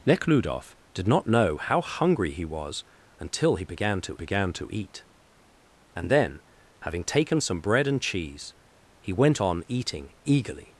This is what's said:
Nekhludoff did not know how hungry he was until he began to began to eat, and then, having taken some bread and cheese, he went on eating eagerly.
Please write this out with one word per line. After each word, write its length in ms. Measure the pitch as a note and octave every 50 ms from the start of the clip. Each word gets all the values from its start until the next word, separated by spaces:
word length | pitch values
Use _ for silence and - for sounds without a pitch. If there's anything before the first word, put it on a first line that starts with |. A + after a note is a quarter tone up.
| -
Nekhludoff 680 | C3 - - - E3+ D#3 C3 - D#2+ B1 C2+ - - - - _ _ _
did 140 | - F2+
not 200 | G2+ C3 F#3+ -
know 300 | - A2+ A#2 A2 E2+ D2+
how 240 | D2 - - C3 E3+
hungry 500 | E3 - - - D#3 F3+ F3 A#2+ F#2 D#2
he 140 | C#2+ F2+ E2+
was 380 | D#2 D#2 D#2 D2+ D2 D2 - - - - _ - _ _ -
until 360 | D#2 D2+ - - D3+ E3 A#2+
he 80 | F2+ F#2+
began 380 | - E2+ - G2+ G#2+ G2+ F#2
to 140 | - - -
began 400 | - E2+ - G2 G2+ G2 F#2
to 140 | E2 - - -
eat, 320 | - G#2+ G2 - - - - _ _ _ _ _ _ _ _ _ _ _ _ _ _ _ _ _ _
and 140 | F2+ F2 F2
then, 320 | B2+ D3 A#2+ C#2 C#2 - _ _ _ _ _ _ _ _
having 240 | - - - F2 E2+
taken 360 | - - C#3+ D#3 - D#3+ D#3
some 200 | - - F#2+ E2+
bread 260 | D2+ G2+ A2 B2+ C#3+
and 140 | C#3 C#3 B2+
cheese, 520 | - - - F#2 E2 C#2+ C#2+ D2 - - - _ _ _ _ _ _ _ _ _
he 120 | - -
went 300 | F#2 F2+ C3+ D3+ D3 -
on 220 | G#2 F2+ E2+ F2 D#2+ -
eating 440 | A#2+ B2+ A#2 - - D#2 C#2 C2+ - _ _
eagerly. 440 | - C#3+ C#3+ A2 F#2 D2+ - - - _